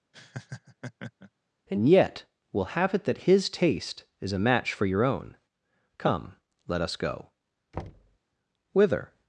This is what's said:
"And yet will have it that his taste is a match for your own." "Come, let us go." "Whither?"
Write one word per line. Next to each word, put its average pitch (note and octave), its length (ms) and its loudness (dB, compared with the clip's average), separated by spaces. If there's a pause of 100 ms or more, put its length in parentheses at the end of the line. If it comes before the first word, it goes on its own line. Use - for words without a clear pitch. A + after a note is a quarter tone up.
(1700)
"And F#3+ 160 0
yet D#3 380 4 (300)
will G2 260 -2
have F#3+ 140 0
it G3+ 100 -2
that - 240 -2
his F#3+ 220 4
taste - 560 -2 (140)
is G2 140 -4
a F#2+ 60 -2
match A#2 320 2
for - 140 -2
your F#2+ 180 2
own." B2+ 320 -4 (640)
"Come, F#2 380 -2 (320)
let F2 140 -2
us E2 140 -4
go." - 360 -8 (1400)
"Whither?" F#3 400 2 (160)